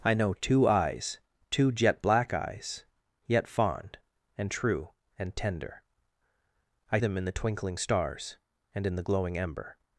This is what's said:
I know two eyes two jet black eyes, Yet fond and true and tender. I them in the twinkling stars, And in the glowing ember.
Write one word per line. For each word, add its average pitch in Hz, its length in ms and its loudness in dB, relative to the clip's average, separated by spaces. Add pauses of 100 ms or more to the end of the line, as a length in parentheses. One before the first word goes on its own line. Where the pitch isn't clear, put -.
I 113 120 2
know 107 180 2
two 131 340 4
eyes 92 520 2 (320)
two 135 200 4
jet 113 300 2
black 110 320 4
eyes, - 520 -6 (420)
Yet 117 180 2
fond - 540 -2 (360)
and 101 140 -4
true 92 400 -2 (300)
and 92 160 -8
tender. 85 480 -6 (1080)
I 110 60 2
them 107 220 0
in 92 80 -2
the 92 120 -4
twinkling 101 380 -4
stars, 85 640 -4 (360)
And 98 140 -4
in 90 80 0
the 87 80 -4
glowing 90 340 -2
ember. 85 400 -6 (220)